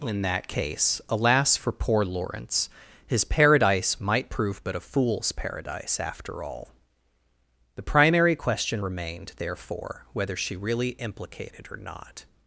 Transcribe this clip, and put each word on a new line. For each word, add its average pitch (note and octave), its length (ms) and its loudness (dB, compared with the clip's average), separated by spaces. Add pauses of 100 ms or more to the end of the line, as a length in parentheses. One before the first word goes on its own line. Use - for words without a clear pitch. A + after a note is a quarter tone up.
In G#2+ 220 -2
that F#2 240 -2
case, - 520 -2 (100)
alas B2 460 4
for - 160 -2
poor G#2+ 320 2
Lawrence! F#2 680 -4 (360)
His A#2 180 0
paradise B2 760 4
might G#2 300 0
prove G2+ 340 -2
but F#2+ 120 -4
a F2+ 40 -4
Fool's A#2+ 520 0
Paradise, - 680 -6
after - 420 -6
all. C2+ 280 -10 (1040)
The - 80 -10
primary E3 520 6
question A2 460 -2
remained, F2+ 600 -6
therefore, - 760 -6
whether G2 240 -2
she - 200 -4
really A#2 340 0
implicated - 800 -10
or G#2 60 -8
not. - 500 -14 (220)